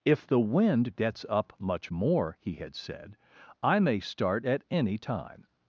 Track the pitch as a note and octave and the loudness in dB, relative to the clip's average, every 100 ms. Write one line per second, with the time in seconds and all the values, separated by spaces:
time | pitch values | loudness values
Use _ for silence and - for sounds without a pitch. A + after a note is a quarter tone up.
0 | - D3 - B2+ G#2+ C#3+ A3 B2 A#2+ - | 4 2 4 2 4 4 4 4 2 0
1 | A2 - - G#2 - - F#2+ F2 - E2+ | -2 -2 -2 -2 -2 -6 -4 -4 -4 -2
2 | A2+ E3+ E2 - - E2 E2 - - - | 2 2 0 -6 -10 -8 -10 -12 -14 -14
3 | F#2 G2 _ - - - C3 G3+ F3 G#2 | -16 -20 _ -20 -20 -4 0 2 2 0
4 | - - G2 G#2+ B2 C#3 _ F3 A2 G#2+ | -4 -2 0 0 0 -4 _ -2 0 -2
5 | - A2+ - - _ _ | -4 -6 -8 -18 _ _